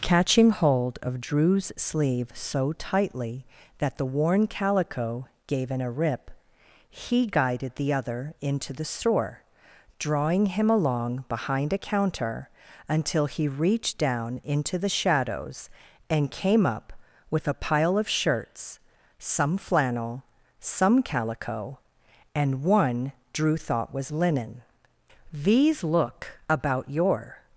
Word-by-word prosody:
Catching 185 +6 +7
hold 135 - +2
of 125 0 -4
Drew's 165 +9 +2
sleeve 125 -6 -1
so 135 +3 -2
tightly 130 - -3 0.3
that 145 -3 -2
the 140 - -1
worn 160 +10 +3
calico 165 - -1 0.2
gave 130 -3 -3
in 130 -1 -2
a 125 - -3
rip, 150 0 -2 0.6
he 245 0 0
guided 130 - 0
the 145 0 -1
other 135 +2 -4
into 140 -1 -3
the 155 +4 -6
store, 230 +8 -1 0.6
drawing 155 +6 +2
him 215 +3 +2
along 130 - +1
behind 135 +7 -2
a - - 0
counter 190 - -2 0.4
until 155 0 +1
he 150 +1 -2
reached 165 +11 0
down 125 -4 -1
into 150 +4 -1
the 200 - -1
shadows 150 -11 0 0.4
and 150 -4 +1
came 205 +2 +3
up 115 -10 -3 0.4
with 155 0 -1
a 145 - +1
pile 160 +8 +2
of 215 - -1
shirts, - - -1 0.4
some 155 +5 0
flannel, 125 -8 -1 0.3
some 220 +8 +3
calico, 115 - -5 0.6
and 135 -2 0
one 140 - +3 0.2
Drew 155 +1 +2
thought 115 -6 -3
was 135 +1 -5
linen. 140 -8 -1 0.8
"These 275 - +5
look 160 -6 -1
about 140 -4 0
your 170 +7 0
145 Hz, 125 wpm, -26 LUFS, 130-180 Hz, 0.8 s, Catching